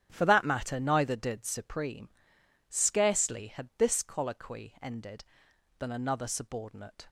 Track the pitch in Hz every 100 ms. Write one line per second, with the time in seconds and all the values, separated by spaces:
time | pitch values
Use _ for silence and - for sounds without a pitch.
0 | _ - 175 208 143 127 - 131 135 151
1 | 139 120 123 110 - - - 160 147 113
2 | - _ _ _ _ _ _ - - 208
3 | 208 202 - 113 107 - 127 - 226 -
4 | - - 127 113 - 113 110 - 131 117
5 | 104 107 - _ _ _ _ _ 127 120
6 | 131 131 120 - 123 120 110 101 101 -
7 | -